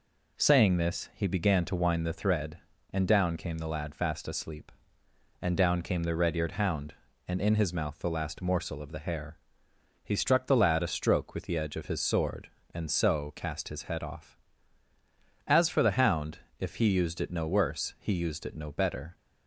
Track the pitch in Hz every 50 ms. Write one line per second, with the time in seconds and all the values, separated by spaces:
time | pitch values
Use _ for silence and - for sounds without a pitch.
0 | _ _ _ _ _ _ _ - - - 147 135 110 95 90 87 85 85 - -
1 | - - _ - 104 90 87 90 82 101 98 92 85 - 98 85 87 87 85 82
2 | 82 82 80 - - 101 90 76 76 78 80 - _ _ _ _ _ _ - 95
3 | 95 90 107 101 92 85 82 80 - 87 82 80 80 80 80 78 76 76 76 -
4 | 87 82 80 - - 80 78 - - 82 78 76 - - - _ _ _ _ _
5 | _ _ _ _ _ _ _ _ - 90 87 80 92 87 90 87 87 - 92 85
6 | 82 85 82 82 87 82 78 82 82 80 - - 104 95 82 73 71 76 - _
7 | _ _ _ _ _ - 90 90 82 107 107 104 107 87 87 85 78 76 - _
8 | - 87 82 80 78 76 - - 92 90 92 87 - - - 73 73 71 78 71
9 | - 90 85 76 73 76 - _ _ _ _ _ _ _ _ _ _ _ _ _
10 | _ - 107 - - - 131 127 - - 139 120 101 85 80 80 85 82 - -
11 | - 117 98 76 69 - - - - - 87 80 78 76 - 82 76 - 85 -
12 | - - - 95 80 73 - - - - _ _ _ _ - 87 82 80 - -
13 | - 101 82 76 73 73 - - - 82 78 - - - 78 76 - - 85 82
14 | 80 76 76 78 - - _ _ _ _ _ _ _ _ _ _ _ _ _ _
15 | _ _ _ _ _ _ _ _ _ - 143 165 175 - - 160 127 104 92 127
16 | 131 113 87 78 76 80 78 - - _ _ _ 95 87 - - 117 107 95 92
17 | 87 82 82 - 90 - 87 85 80 80 90 104 87 69 73 - - - - _
18 | _ - 98 87 85 82 76 - - - - 82 76 76 71 - 95 90 - 65
19 | 76 85 - _ _ _ _ _ _